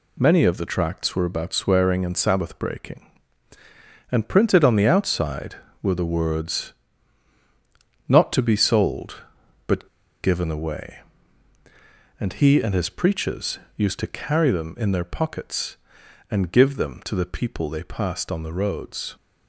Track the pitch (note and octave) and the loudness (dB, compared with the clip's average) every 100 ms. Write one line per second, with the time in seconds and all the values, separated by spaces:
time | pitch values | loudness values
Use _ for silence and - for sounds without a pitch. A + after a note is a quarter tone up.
0 | _ - C3+ F3+ G#2 G2+ E2 - E2 - | _ 0 4 6 4 2 -4 -2 -2 -2
1 | - - F2+ E2 E2 - - F#2 F#2 F#2 | -6 -2 -2 -2 -6 -4 2 4 4 2
2 | F2+ F2+ G#2+ F#2+ E2+ - - - - - | -2 -2 0 0 -2 -6 -8 -8 -12 -16
3 | _ _ _ _ _ - - - - - | _ _ _ _ _ -20 -20 -20 -20 -20
4 | _ B2 - F#3+ A3+ F3+ C#3+ G#2+ G#2+ F3+ | _ -2 2 2 6 6 6 4 4 2
5 | - - D2+ C2+ - - - _ G2 F2+ | 0 -4 -4 -4 -10 -14 -20 _ -2 0
6 | E2+ E2 D#2+ D#2+ D#2+ - - _ _ _ | 0 0 0 -2 -4 -8 -10 _ _ _
7 | _ _ _ _ _ _ _ _ _ _ | _ _ _ _ _ _ _ _ _ _
8 | - C3+ - - A#2+ G#2 - A2 F2 B1 | 4 4 4 0 0 0 2 4 2 0
9 | - - - _ _ _ - G2 - _ | -10 -16 -20 _ _ _ -2 -2 -2 _
10 | _ _ F#2 F2+ E2 D#2 D#2+ D2+ - - | _ _ -2 0 -2 -4 -4 -6 -10 -18
11 | - _ _ _ _ _ - _ _ _ | -20 _ _ _ _ _ -20 _ _ _
12 | _ _ F#2+ - C#3+ C#3+ - F#2+ E2 - | _ _ -6 2 4 4 2 0 -2 -2
13 | F#3 G3+ - - - - - - G2+ - | -2 0 -4 -6 -10 -12 -14 -2 -2 -2
14 | G2+ - - D#3 D#3 F2+ D#2+ - G#2+ F#2 | -8 -8 -2 0 2 0 -4 -4 0 0
15 | F2 - D#3+ - - - - - _ - | -2 -4 -4 -6 -8 -8 -10 -14 _ -20
16 | - - _ G#2 F2 B2 C3+ C3+ D2 B1+ | -20 -20 _ -2 2 4 4 2 -6 -6
17 | - F#2+ F2 - A#2 - D#2 D#2 - - | -6 -4 -2 -4 -6 -4 -4 -4 -8 -6
18 | G2 - - E2 D#2+ E2+ G2+ D#2 B1+ - | -4 -4 -6 -6 -6 -2 -2 -4 -8 -12
19 | - - _ _ | -12 -14 _ _